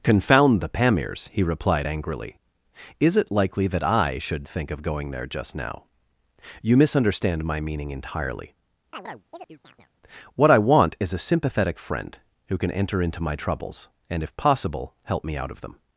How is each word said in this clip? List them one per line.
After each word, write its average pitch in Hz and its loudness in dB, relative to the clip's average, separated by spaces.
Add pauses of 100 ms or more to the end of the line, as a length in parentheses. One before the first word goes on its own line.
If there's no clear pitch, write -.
"Confound 120 6
the - -6
Pamirs!" 92 0
he 101 -2
replied 80 0
angrily. 73 -8 (640)
"Is 170 4
it - -2
likely 98 0
that 87 -2
I 78 0
should 71 -6
think 78 -6
of 76 -8
going 73 -6
there 64 -8
just - -8
now? 62 -10 (800)
You 117 4
misunderstand 104 2
my 78 -4
meaning 76 -6
entirely. 67 -8 (1800)
What 151 6
I 131 8
want 110 4
is 92 -2
a 90 -4
sympathetic 113 0
friend, 50 -8 (320)
who 92 -2
can 90 -2
enter 98 0
into 85 -2
my 76 -2
troubles, - -6 (220)
and 82 -2
if - -8
possible 82 -2 (100)
help - -4
me 76 -6
out 65 -6
of - -14
them." - -14 (180)